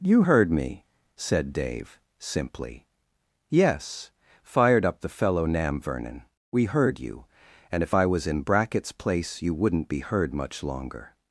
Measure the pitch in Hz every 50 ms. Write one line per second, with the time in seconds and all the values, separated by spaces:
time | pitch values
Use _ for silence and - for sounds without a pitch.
0 | 185 185 220 240 190 180 156 120 104 82 80 76 65 65 - - _ _ _ _
1 | _ _ _ - - - - 85 71 69 69 76 67 62 60 57 - - - _
2 | _ _ _ _ - - - 80 69 - - - 67 60 55 - _ _ _ _
3 | _ _ _ _ _ _ _ _ _ _ 151 165 190 160 82 - - - - -
4 | - - _ _ _ _ _ _ _ - - 139 120 123 123 113 95 90 85 _
5 | - 85 - - 113 98 92 85 80 80 82 80 80 73 71 71 - 73 65 62
6 | 58 58 60 60 - _ _ _ _ _ - 123 120 101 123 151 135 123 107 -
7 | 64 58 50 - - _ _ _ - - - - _ _ - 87 85 - - 95
8 | 92 92 92 85 78 85 76 76 71 - 98 104 110 - - - - - - -
9 | - 107 90 87 82 - - - 87 87 82 78 101 110 85 82 73 _ 73 69
10 | - - 113 101 85 67 65 71 67 65 - - - 71 67 65 65 62 62 60
11 | - - _ _ _ _